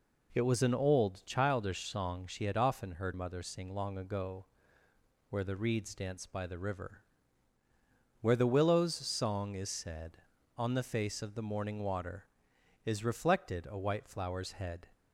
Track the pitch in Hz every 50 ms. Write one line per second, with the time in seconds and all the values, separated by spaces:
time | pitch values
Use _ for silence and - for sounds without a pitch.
0 | _ _ _ _ _ _ - 123 120 127 127 107 131 120 123 117 139 143 147 131
1 | 110 98 92 - _ - - 131 131 143 139 123 101 98 90 - - - - 104
2 | 92 90 87 90 92 87 - - 104 101 98 107 120 131 123 - - 95 87 82
3 | 95 92 90 90 90 87 90 90 87 - - - 92 92 98 101 98 101 98 95
4 | 95 95 104 98 92 95 92 95 - _ _ _ _ _ _ _ _ _ _ _
5 | _ _ _ _ _ _ - 101 95 95 98 92 110 117 113 110 98 - - -
6 | 101 92 92 90 - - - 95 92 87 90 85 92 104 98 92 95 - - -
7 | _ _ _ _ _ _ _ _ _ _ _ _ _ _ _ _ _ _ _ _
8 | _ _ _ _ - 110 123 117 123 123 120 143 156 170 170 170 175 170 160 -
9 | 135 - - - 131 110 104 101 101 101 101 95 98 - - - - 87 80 80
10 | 80 80 - - - _ _ _ _ _ _ - 120 120 127 131 123 - - 113
11 | 104 104 - - 113 104 101 113 110 107 104 104 104 104 104 104 101 98 95 90
12 | 85 87 92 92 - _ _ _ _ _ _ _ _ _ _ _ _ 113 110 101
13 | 110 120 113 - - 160 190 185 - - 95 87 82 - 104 98 95 101 101 107
14 | - - - 101 92 90 90 92 92 - - - 98 87 85 85 - - _ _
15 | _ _